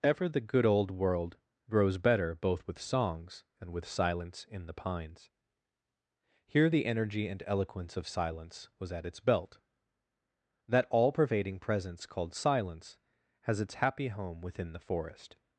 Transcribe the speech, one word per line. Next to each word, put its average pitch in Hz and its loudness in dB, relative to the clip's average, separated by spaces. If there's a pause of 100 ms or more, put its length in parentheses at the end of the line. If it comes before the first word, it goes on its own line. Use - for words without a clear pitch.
Ever 147 2
the 151 0
good 117 2
old 104 6
world 92 0 (320)
grows 98 4
better 95 4
both 90 0
with - -10
songs 90 -4 (160)
and 87 -12
with 85 -6
silence 87 -2
in 95 -10
the 82 -14
pines. 85 -8 (1160)
Here 160 4
the 156 2
energy 107 0
and 90 -8
eloquence 95 -2
of 87 -6
silence 82 -6 (100)
was 90 -8
at 82 -8
its 85 -10
belt. 104 0 (1120)
That 123 4
all 120 4
pervading 101 0
presence 92 -4
called 85 -6
silence 101 -2 (440)
has 107 -2
its 104 -4
happy 131 -2
home 95 -6
within 87 -8
the 82 -12
forest. 80 -6 (220)